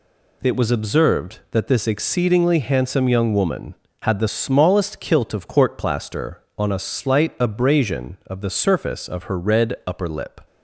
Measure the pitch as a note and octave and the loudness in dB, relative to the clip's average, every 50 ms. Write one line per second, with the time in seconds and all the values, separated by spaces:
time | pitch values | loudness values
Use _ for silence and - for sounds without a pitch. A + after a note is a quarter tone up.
0 | _ _ _ _ _ _ _ _ - C3 A2 B2 A#2+ A2 B2 A2 A2 G2+ A2+ D#3 | _ _ _ _ _ _ _ _ -2 -2 2 2 2 2 2 0 0 0 2 4
1 | E3 C3+ F#2 D2 D2+ F#2+ - - _ _ - A#2 - - C3+ A2+ - A#2 G#2 - | 4 4 4 2 -2 -6 -14 -20 _ _ -2 -2 2 2 0 0 2 -2 -4 -2
2 | - - - F3+ F3 F3 F3 F3+ F3 F3 F3 D#3+ A#2 A2+ C#3 C3 C3 - - C#3 | -6 -4 -2 0 2 2 2 4 4 2 2 0 0 0 0 0 0 0 0 0
3 | C3 B2+ A#2+ A#2+ A#2 A2+ G#2 G2+ F#2+ E2 C2 G1+ G#1 C#2 E2+ _ _ _ _ _ | 2 4 2 2 2 2 2 0 0 0 -2 -6 -8 -14 -16 _ _ _ _ _
4 | - A2+ G#2+ G2 A2 G2+ - - - - C3 C#3 D3+ F3 G3 G#3 F#3+ - - - | -2 -2 0 0 0 -2 -2 -6 -4 0 4 4 4 6 4 2 0 -2 -8 -14
5 | - - E3 C#3 A#2 - - G2+ - - - D3 C3+ B2 - - - F2+ D2 C#2+ | -2 2 2 2 2 0 -6 -8 -8 0 4 4 4 4 2 -4 -2 -2 -2 -2
6 | - - - D2+ B1 A#1 F2 _ _ _ _ - G#2 G#2 G2+ F#2+ - - - - | -6 -8 -8 -6 -6 -6 -10 _ _ _ _ -4 -2 -2 -2 -4 -4 -8 -10 -6
7 | - C3 C3 C#3+ D#3+ D#3+ - _ B2 A2+ G#2 A2+ A#2+ C3+ D3+ D3+ A#2+ G2 F2 B1+ | -2 0 2 2 2 0 0 _ -2 -2 0 0 2 2 4 2 2 0 -2 -6
8 | B1 C#2 F#2+ _ _ - F#2+ F#2+ G2+ F#2+ - - - G3 G3 - - C#2 B1 - | -6 -10 -14 _ _ -12 -10 -6 -6 -6 -4 -2 0 2 0 2 0 -4 -6 -6
9 | - - - F2+ - - G2 F2 F2+ G#2 G#2+ A2+ A#2 A2+ - - _ - F2 - | -8 -8 -8 -8 -6 -4 -6 -2 0 2 2 2 2 0 -4 -8 _ -8 -6 -4
10 | F2 E2 D#2 D2+ A#1 - _ - - _ _ _ | -6 -4 -4 -6 -6 -8 _ -20 -20 _ _ _